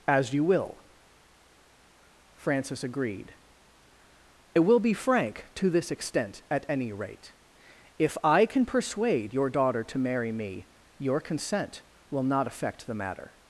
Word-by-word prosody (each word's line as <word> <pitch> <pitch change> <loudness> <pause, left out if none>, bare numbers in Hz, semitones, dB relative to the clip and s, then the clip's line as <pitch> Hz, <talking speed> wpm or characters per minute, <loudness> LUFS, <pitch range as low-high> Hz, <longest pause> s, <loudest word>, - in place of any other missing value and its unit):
"As 135 -2 +4
you 145 +1 +3
will," 180 +2 +2 1.6
Francis 135 -1 -2
agreed. 125 -6 -5 1.2
"will 235 +8 +7
be 230 -2 +3
frank 250 +3 +1
to 190 -1 +2
this 170 -1 +1
extent, 110 -7 -3
at 140 -2 -1
any 130 -7 -2
rate. 100 -1 -11 0.6
If 155 -2 +2
I 185 +8 +8
can 250 +2 +3
persuade 225 - 0
your 135 0 +1
daughter 130 -4 +2
to 135 - -6
marry 125 -3 0
me, 105 -5 -7 0.3
your 140 +2 0
consent 170 +6 -4 0.3
will 135 -2 -2
not 135 0 +2
affect - - -7
the 120 - -6
matter." 95 -4 -7
135 Hz, 135 wpm, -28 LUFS, 125-175 Hz, 1.6 s, I